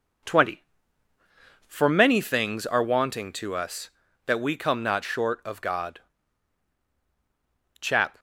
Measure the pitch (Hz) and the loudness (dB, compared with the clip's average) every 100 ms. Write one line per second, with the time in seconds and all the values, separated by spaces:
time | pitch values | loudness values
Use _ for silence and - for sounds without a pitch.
0 | _ _ - 165 123 - _ _ _ _ | _ _ 0 4 4 0 _ _ _ _
1 | _ _ _ _ - _ _ - 147 160 | _ _ _ _ -20 _ _ 0 2 6
2 | 254 233 - 123 107 110 - 123 117 123 | 4 4 2 -2 0 -4 -2 0 2 2
3 | 131 123 98 - 104 90 87 - - _ | 0 -4 -8 -8 -6 -4 -6 -10 -14 _
4 | _ _ - 117 127 160 156 120 113 101 | _ _ -4 -2 -2 -2 -2 -2 0 -2
5 | - - 113 120 110 104 98 90 87 82 | -2 -2 -2 -2 -8 -8 -4 -4 -6 -12
6 | _ _ _ _ _ _ _ _ _ _ | _ _ _ _ _ _ _ _ _ _
7 | _ _ _ _ _ _ _ _ - 123 | _ _ _ _ _ _ _ _ -2 0
8 | 92 - | 0 -2